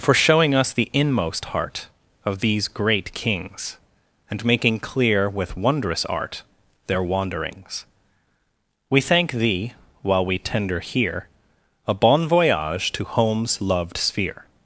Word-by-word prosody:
For 140 - +5
showing 160 0 +6
us 130 -1 +3
the 120 -3 0
inmost 130 - 0
heart - - -5 0.4
Of 100 -2 -3
these 105 -1 +1
great 105 -1 -1
kings, - - -4 0.5
And 105 +1 -6
making 120 -1 +3
clear 105 -5 +1
with 100 -1 -6
wondrous 130 +9 0
art - - -5 0.5
Their 95 -1 0
wanderings, 90 -2 -5 1.0
We 135 - +6
thank 170 +5 +3
thee, 115 -2 -1 0.3
while 95 -1 +1
we 90 0 -1
tender 95 -6 -3
here - - -2 0.6
A - - +2
"bon 115 +11 +4
voyage" 155 - +2
to - - -3
home's 110 0 0
loved 90 -3 -2
sphere. - - -2
110 Hz, 130 wpm, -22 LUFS, 95-130 Hz, 1.0 s, showing